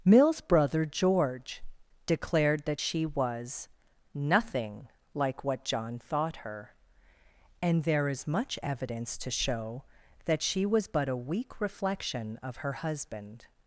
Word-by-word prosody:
Mill's 270 +12 +9
brother 160 -2 +4
George 155 -5 +1 0.5
declared 155 -2 +3
that 150 -2 -1
she 160 -1 0
was 130 -4 -3 0.5
"nothing 135 - +1 0.3
like 140 -2 -1
what 135 -1 -2
John 115 -1 -2
thought 155 +6 -2
her," 105 -1 -11 0.9
and 170 -3 +3
there 150 -3 +3
is 135 -2 -4
much 195 - -1
evidence 120 -4 -4
to 130 - -6
show 120 0 -1 0.4
that 160 -3 +2
she 190 +4 +2
was 215 0 +3
but 145 -3 0
a 130 - 0
weak 170 - -5
reflection 190 - -3
of 130 -2 -8
her 140 -3 -3
husband. 120 -7 -7
145 Hz, 130 wpm, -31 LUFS, 125-165 Hz, 0.9 s, Mill's